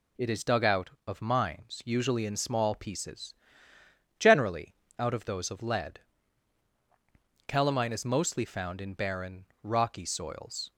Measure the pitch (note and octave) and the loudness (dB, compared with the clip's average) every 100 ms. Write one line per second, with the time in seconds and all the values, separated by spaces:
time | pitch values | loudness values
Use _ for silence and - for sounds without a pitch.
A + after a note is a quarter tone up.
0 | _ - A#2 G#2+ - A#2+ A2 F#2+ F#2 - | _ -6 -2 -2 2 4 4 2 0 -12
1 | - G2 A2 B2+ G2+ D#2+ - - - A#2+ | -10 -6 0 2 0 -6 -16 -14 -2 0
2 | A#2+ A#2+ G#2+ G2+ - A2+ G#2+ G#2 A2+ F2+ | 0 0 -2 -4 -2 0 0 0 -8 -8
3 | - - - - _ - - - - _ | -10 -12 -16 -18 _ -20 -20 -20 -20 _
4 | _ _ G#3+ F#3 G#2+ E2 - _ _ - | _ _ 8 8 4 -4 -10 _ _ -2
5 | A#2+ A#2 - F#2+ F2+ F#2+ A2+ A2 D2 - | -2 -2 -4 -4 -6 -6 -2 -2 -4 -12
6 | _ _ _ _ _ _ _ _ _ _ | _ _ _ _ _ _ _ _ _ _
7 | _ _ _ _ - C#3 C#3+ C3+ A#2 A2 | _ _ _ _ -2 2 2 2 0 -2
8 | B2 B2+ F3 - A2 G#2 F2+ F#2 G2 F#2+ | 0 2 2 -2 -4 -4 -6 -6 -8 -4
9 | G2 F#2 F#2 F#2 F#2 _ G#2 A#2 A#2 - | -4 -2 -6 -12 -18 _ 0 2 2 -2
10 | E2+ - D#2+ - - - - | -8 -6 -6 -8 -12 -12 -12